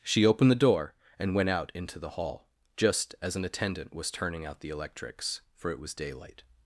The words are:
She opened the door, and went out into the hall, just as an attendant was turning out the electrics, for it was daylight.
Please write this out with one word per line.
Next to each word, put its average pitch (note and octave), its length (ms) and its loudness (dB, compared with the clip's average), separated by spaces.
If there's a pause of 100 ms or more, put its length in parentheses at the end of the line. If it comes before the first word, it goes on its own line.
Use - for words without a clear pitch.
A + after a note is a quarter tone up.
She G#2+ 220 4
opened B2+ 260 8
the B2 140 4
door, F2 280 4 (260)
and F#2+ 160 0
went F#2+ 140 4
out F2+ 260 -2
into F2 240 -8
the D#2+ 120 -8
hall, - 360 -6 (280)
just - 460 2
as F2+ 140 -6
an F#2+ 100 -2
attendant F#2 480 -4
was D#2+ 160 -6
turning E2 380 -6
out D2 140 -12
the D2+ 80 -10
electrics, - 720 -8 (120)
for - 160 -6
it D2 100 -6
was D2+ 140 -12
daylight. C#2 480 -12 (240)